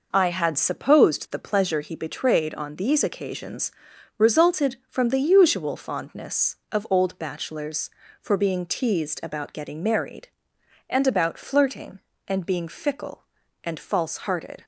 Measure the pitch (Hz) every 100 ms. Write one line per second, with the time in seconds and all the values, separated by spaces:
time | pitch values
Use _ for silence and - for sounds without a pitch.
0 | _ 196 180 180 170 147 - - - 302
1 | 196 143 - - - 202 185 151 156 170
2 | 160 - 262 185 156 - 147 151 214 302
3 | 208 - 135 - - - - _ - -
4 | - _ 220 311 339 349 277 - _ -
5 | 240 262 294 392 349 185 151 - - 139
6 | 139 - - - - - _ 208 202 185
7 | 185 - 151 147 - 156 151 - - _
8 | - _ - 196 196 180 175 - 247 180
9 | 151 - 165 151 147 - 147 151 196 214
10 | 143 - - _ _ _ _ _ _ 262
11 | 269 190 165 - - 277 277 180 - -
12 | _ _ - 196 170 180 165 - 294 277
13 | - - _ _ _ _ 170 160 - 196
14 | 165 - - 175 - 50